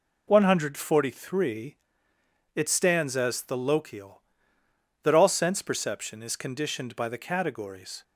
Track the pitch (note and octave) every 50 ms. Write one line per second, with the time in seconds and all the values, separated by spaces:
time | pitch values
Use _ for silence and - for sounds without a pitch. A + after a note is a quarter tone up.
0 | _ _ _ _ _ - G#3 G#3 G3+ F#3 F#3+ F3 D3+ C#3+ C#3+ - - - D#3+ D3+
1 | C#3 C3 - - - - F3+ F#3+ F#3 C3+ G#2+ A2 A2+ D3 _ _ _ _ _ _
2 | _ _ _ _ _ _ _ _ _ _ _ E3+ D3+ - - - - F3+ F3 E3+
3 | D#3 C3+ B2 C3 B2 B2 A2+ - - - C3+ B2+ B2+ C3+ D3+ D#3 D#3 - A#2 G#2
4 | G2 G2 - _ _ _ _ _ _ _ _ _ _ _ _ _ _ _ _ _
5 | _ D3+ D3 D#3+ F#3 F#3 - - E3+ F3 G3+ - - - B2+ - - A#2+ G#2 -
6 | - - - A2 A2+ A#2 - - - C3+ B2+ C3+ D3+ C#3+ - - C3 A#2+ A2+ -
7 | A#2+ A#2 A#2+ A#2+ - - F3+ F#3 F3+ D#3 A#2+ A2+ G#2 G2 F#2+ F#2+ F#2 - - -
8 | _ _ _